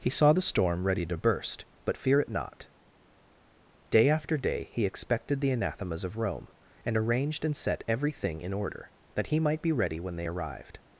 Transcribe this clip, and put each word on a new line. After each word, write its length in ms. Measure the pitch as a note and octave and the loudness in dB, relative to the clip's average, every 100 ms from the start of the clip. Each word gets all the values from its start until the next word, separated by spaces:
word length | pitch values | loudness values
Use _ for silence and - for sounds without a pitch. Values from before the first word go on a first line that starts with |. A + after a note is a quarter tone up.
He 80 | - | 2
saw 240 | - D3+ | 6 6
the 80 | E3 | 6
storm 460 | - - F#2 F2 F#2+ | 4 2 2 2 0
ready 180 | F#2 | 0
to 140 | E2+ E2+ | 0 0
burst, 480 | A2+ F#2+ - - - _ | 2 0 -4 -10 -14 _
but 140 | - - | -4 -2
fear 240 | C3 C#3 | 2 2
it 80 | - | 2
not. 380 | G2 - - - _ _ _ _ _ _ _ _ _ _ _ _ | -4 -6 -12 -20 _ _ _ _ _ _ _ _ _ _ _ _
Day 200 | A2 C3 | 4 6
after 260 | D3+ - D3+ | 2 0 -2
day 320 | G#2 C#2 - | 0 -2 -4
he 100 | - | -2
expected 560 | G2 - - A2+ - C#3 | -2 -2 -2 -4 -2 -2
the 100 | C#3 | 0
anathemas 540 | B2+ F2+ - F#2 E2 | 0 -2 -4 -6 -4
of 140 | F#2 A2 | -4 -2
Rome, 320 | G#2+ C2+ - - - - | -4 -4 -10 -20 -20 -10
and 140 | A2+ A2 | -2 0
arranged 480 | A2 A#2+ C#3+ D#3 D#3+ | 0 0 -2 -2 -2
and 100 | D3 | -2
set 260 | - E2+ - | -2 -2 -2
every 240 | A#2 C#3+ | 0 -2
thing 300 | - F2+ D#2 | -2 -4 -4
in 100 | F#2 | -4
order, 400 | G2 G2 - - _ _ | -4 -4 -6 -16 _ _
that 140 | - G2+ | -6 0
he 120 | D#3 | 0
might 220 | D#3 D#3 | 2 0
be 100 | E3 | 0
ready 280 | D3 F2+ E2 | 0 0 0
when 160 | F2+ E2+ | -4 -4
they 120 | E2 | -4
arrived. 540 | F2 D#2 A1 - - _ | -4 -6 -8 -14 -20 _